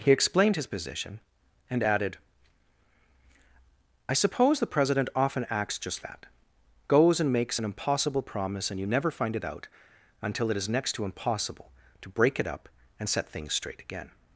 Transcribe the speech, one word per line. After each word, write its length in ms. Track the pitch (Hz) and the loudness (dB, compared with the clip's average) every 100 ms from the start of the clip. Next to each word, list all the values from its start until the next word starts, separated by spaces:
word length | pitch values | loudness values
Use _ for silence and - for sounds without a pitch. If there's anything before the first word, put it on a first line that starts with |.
He 80 | - | 6
explained 440 | 135 - 175 214 | 6 6 4 4
his 100 | 170 | 2
position, 540 | - 95 80 - - 107 _ _ _ _ _ | -4 -8 -8 -8 -10 -12 _ _ _ _ _
and 140 | 123 | 0
added: 340 | 110 104 98 - _ _ _ _ _ _ _ _ _ _ _ _ _ - _ _ _ _ - | 2 2 0 -6 _ _ _ _ _ _ _ _ _ _ _ _ _ -20 _ _ _ _ -2
I 40 | |
suppose 460 | 139 190 - 254 302 | 2 2 4 4 4
the 60 | |
President 440 | - 151 135 139 127 | 0 0 2 2 0
often 300 | 131 139 135 120 | 0 0 0 -2
acts 280 | 110 101 - | -2 -2 -6
just 240 | 92 - | -8 -8
that; 260 | - - - _ _ _ _ _ - | -10 -16 -20 _ _ _ _ _ 2
goes 320 | 143 170 165 | 6 6 4
and 100 | 151 | 2
makes 300 | 123 120 - | 2 0 -4
an 60 | |
impossible 580 | 110 95 - 139 151 135 | -4 -4 -2 0 0 -2
promise, 480 | 123 107 95 98 - | -4 -4 -2 -4 -4
and 100 | 95 | -4
you 60 | 98 | 0
never 240 | 123 160 | 0 0
find 240 | - 113 | -2 -2
it 100 | 110 | -2
out 240 | 85 76 - - - - _ _ | -6 -10 -14 -20 -20 -20 _ _
until 260 | 107 - 113 | -6 -2 0
it 80 | 101 | 0
is 100 | 101 | 0
next 260 | 123 139 | -2 -2
to 120 | - | -4
impossible 680 | 101 - 127 107 - - - - - _ | -6 -4 -2 -2 -4 -10 -18 -20 -20 _
to 80 | 98 | -8
break 300 | 104 123 - | 4 4 4
it 80 | 85 | -4
up 220 | 71 - _ - _ | -6 -12 _ -20 _
and 80 | 107 | -4
set 220 | - - | -2 -4
things 240 | 87 73 | -10 -6
straight 280 | - - - | -6 -6 -14
again. 300 | - 92 - _ _ | -12 -12 -14 _ _